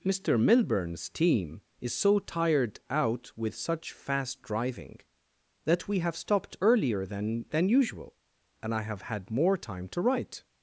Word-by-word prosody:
Mister 195 - +1
Milburn's 110 - +3
team 105 - +1 0.2
is 120 -1 -4
so 205 0 +4
tired 160 - 0
out 125 -4 -1
with 110 -1 -3
such 165 -1 -4
fast 140 -2 -3
driving 120 +4 -5 0.7
that 170 +3 +2
we 200 -1 +1
have 170 -1 -1
stopped 195 +3 -1
earlier 140 - +4
than 105 +4 -4
than 165 +5 +2
usual, 255 +1 +1 0.5
and 110 +1 -2
I 110 0 -1
have 105 -3 -6
had 105 -5 -6
more 165 - +3
time 95 - -9
to 175 - -3
write. 250 +4 -1
135 Hz, 150 wpm, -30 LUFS, 110-185 Hz, 0.7 s, so